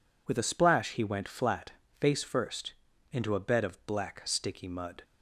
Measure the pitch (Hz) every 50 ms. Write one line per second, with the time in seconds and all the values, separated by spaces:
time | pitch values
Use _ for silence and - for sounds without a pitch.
0 | _ _ _ _ _ - 127 120 110 - - - 170 175 165 123 104 - - -
1 | 113 98 101 98 101 - - - 131 117 101 87 - - - _ _ _ _ _
2 | - 147 143 - - - - 131 104 - - - - - - _ _ _ _ _
3 | _ _ - 123 110 107 104 95 95 - 120 117 107 92 - _ _ - 104 104
4 | 98 85 - - - - - - - 107 92 - - 92 87 90 87 87 87 -
5 | - _ _ _